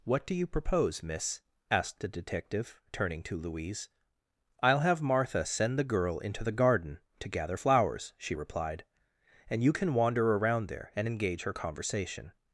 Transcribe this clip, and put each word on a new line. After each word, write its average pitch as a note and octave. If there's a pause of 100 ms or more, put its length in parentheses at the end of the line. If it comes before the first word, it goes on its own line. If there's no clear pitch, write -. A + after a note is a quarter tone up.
"What B2+
do -
you F3
propose, D3+
miss?" D#2+ (280)
asked -
the G#2
detective, G2 (100)
turning E2+
to G2
Louise. E2 (720)
"I'll C3
have E3+
Martha C3
send A#2+
the C#3+
girl F2+
into G#2
the A2+
garden G#2+ (200)
to -
gather F2
flowers," G2
she -
replied; D#2+ (640)
"and A2+
you D3
can E3
wander A#2
around A2
there -
and A2
engage G#2+
her G2+
conversation." - (220)